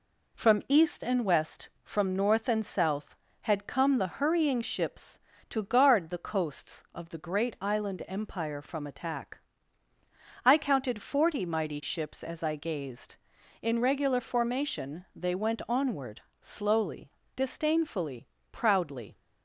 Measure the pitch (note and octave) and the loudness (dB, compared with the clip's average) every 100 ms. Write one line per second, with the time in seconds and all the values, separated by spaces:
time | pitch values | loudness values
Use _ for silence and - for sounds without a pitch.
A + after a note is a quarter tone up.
0 | _ _ _ - A3+ G#3+ - C#4+ D#4+ - | _ _ _ 2 4 4 4 4 4 0
1 | - B3+ G#3 E3+ D#3 - - _ - G#3+ | -2 0 4 2 2 -10 -18 _ -4 0
2 | F#3+ F#3 G3+ A3 A#3+ A3 G#3 - D#3+ D3 | 0 2 4 2 2 0 0 0 2 0
3 | - - _ _ - G3+ - C4 C#4 C4 | -4 -20 _ _ 0 0 0 2 4 4
4 | F#3 - D4 E4+ D4+ B3+ A3+ - E3 - | 0 0 0 2 2 0 -2 -2 -2 -2
5 | - - _ _ _ A3 G3+ B3 C#4 A3 | -18 -20 _ _ _ -6 2 4 6 4
6 | D#3+ F3 - G3+ D#3+ - - - _ - | 2 -8 -2 0 0 -4 -16 -20 _ -12
7 | E3 D#3 E3 G3 A#3+ - G3+ G#3+ G#3 F#3+ | -10 -10 -4 0 0 -2 -2 0 -2 -4
8 | - F#3+ G#3+ - D#3 D3 - D#3+ D3 - | -6 -4 -4 -4 -4 -4 -6 -6 -6 -6
9 | E3+ D3 G2+ - _ _ _ _ _ _ | -6 -6 -8 -18 _ _ _ _ _ _
10 | _ _ - - B3 D#4 C#4+ C4+ C4 G#3 | _ _ -20 0 4 4 4 0 0 -6
11 | - C#4+ E4 D#4 F3 D#3+ D#3 D3 - - | -2 2 2 0 -2 -2 -2 -4 -6 -6
12 | D3+ - - E3 D#3+ D3+ E3 D3+ C#3 A#2+ | -6 -6 -10 -4 -4 -4 -4 -4 -6 -10
13 | - - _ _ - _ A3+ A#3 B3 C#4 | -14 -18 _ _ -20 _ -2 0 0 2
14 | C#4 B3+ - A#3+ A#3 B3+ C#4+ - C3+ D#3+ | 2 0 0 0 0 -2 -2 -4 -6 -8
15 | - D#3+ F3+ F#3 G#3+ A3+ - B3 C#4 E3 | -12 -4 -2 0 -2 -2 -2 0 0 -2
16 | B2 G#2+ _ _ - - G3+ A3 F#3+ B2+ | -6 -10 _ _ -14 -4 2 2 0 -6
17 | - _ _ - C4 - D4+ E4 D#4 G3+ | -12 _ _ -4 -4 0 2 2 2 -2
18 | D#3+ B2 - _ _ - A3+ G3 D3 C3+ | -4 -6 -14 _ _ -2 2 2 2 -6
19 | G#2 - _ _ | -10 -16 _ _